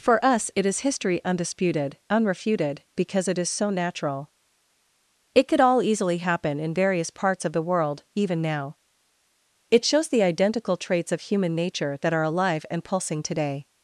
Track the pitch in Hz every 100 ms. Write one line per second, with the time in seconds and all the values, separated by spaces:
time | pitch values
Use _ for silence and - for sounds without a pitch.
0 | - 226 262 233 - - 196 190 277 -
1 | 202 175 185 180 170 - 180 156 139 -
2 | _ 214 214 175 220 214 151 143 _ -
3 | 180 196 180 180 170 - 208 185 175 -
4 | 151 139 139 _ _ _ _ _ _ _
5 | _ _ _ 247 269 294 254 254 214 214
6 | 185 175 180 170 156 143 160 165 190 180
7 | 165 - 190 185 170 160 160 180 151 147
8 | _ - 202 165 160 151 139 - _ _
9 | _ _ _ _ _ _ _ 233 - 294
10 | 320 240 185 165 196 - - 175 - 175
11 | 170 165 - 202 180 165 175 - 147 143
12 | 170 160 156 170 190 156 - 170 - 190
13 | - 151 - 160 147 139 - _